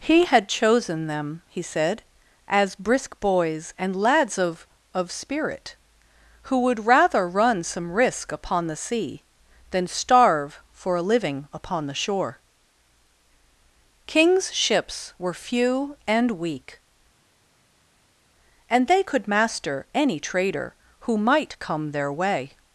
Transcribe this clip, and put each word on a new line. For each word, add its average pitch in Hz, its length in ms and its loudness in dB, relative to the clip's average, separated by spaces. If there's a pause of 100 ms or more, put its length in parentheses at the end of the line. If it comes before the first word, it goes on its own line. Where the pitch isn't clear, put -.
He 330 240 4
had 233 240 4
chosen 214 600 0
them, 151 420 -6
he 180 120 -8
said, 165 420 -2 (440)
as 202 260 2
brisk 226 460 -2
boys 165 580 0
and 190 240 -4
lads 262 360 2
of 170 280 -2 (280)
of 180 180 -4
spirit, - 640 -8 (680)
who 254 180 0
would 233 240 0
rather 240 420 4
run 196 360 2
some 170 280 -8
risk 226 400 0
upon 170 360 -4
the 156 100 -6
sea 190 460 -6 (480)
than 180 160 -2
starve 180 760 2 (100)
for 180 240 -4
a 170 60 0
living 175 500 0
upon 160 340 -6
the 139 80 -8
shore. 185 460 -4 (1700)
King's 359 480 4
ships - 640 -2
were 175 160 -4
few 254 640 -2 (100)
and 233 240 2
weak, 165 480 -8 (1900)
and 247 160 4
they 381 160 4
could 254 260 -2
master 202 680 -2
any 175 240 2
trader 180 560 -4 (240)
who 226 180 -2
might 240 400 0
come 156 320 -4
their 143 240 -2
way. 160 400 -4 (220)